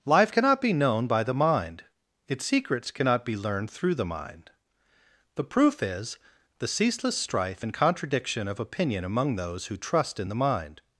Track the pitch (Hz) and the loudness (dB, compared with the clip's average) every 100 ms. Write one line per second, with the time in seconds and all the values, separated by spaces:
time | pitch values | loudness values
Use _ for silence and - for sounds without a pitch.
0 | 139 160 214 - 269 262 254 156 139 110 | 6 6 6 4 4 4 2 4 4 2
1 | 120 113 113 131 156 143 82 85 - _ | 2 0 0 2 2 2 -2 -10 -20 _
2 | _ _ _ 135 - 269 262 120 - - | _ _ _ -6 0 -2 0 -4 -4 0
3 | 135 123 120 107 107 98 107 - 180 156 | 2 2 0 -4 -2 -2 -4 -2 -2 0
4 | 90 80 73 82 - _ _ _ _ _ | -2 -4 -10 -16 -20 _ _ _ _ _
5 | _ _ _ - 139 240 294 - 98 92 | _ _ _ -8 -2 4 4 2 -4 -4
6 | 117 - _ _ _ _ 120 - 226 - | -8 -12 _ _ _ _ -6 0 0 0
7 | 254 - - 107 92 95 110 - 151 175 | -4 -4 -2 -2 -2 -4 -8 2 2 2
8 | 147 135 - 120 101 101 110 - 165 101 | -2 -2 -2 -4 -4 -6 -6 -2 -2 -2
9 | 90 110 143 104 87 90 - 98 - 170 | -2 -2 0 -2 -4 -6 -8 -8 0 0
10 | - - 92 113 139 110 78 78 _ | 0 -4 -4 0 0 0 -4 -16 _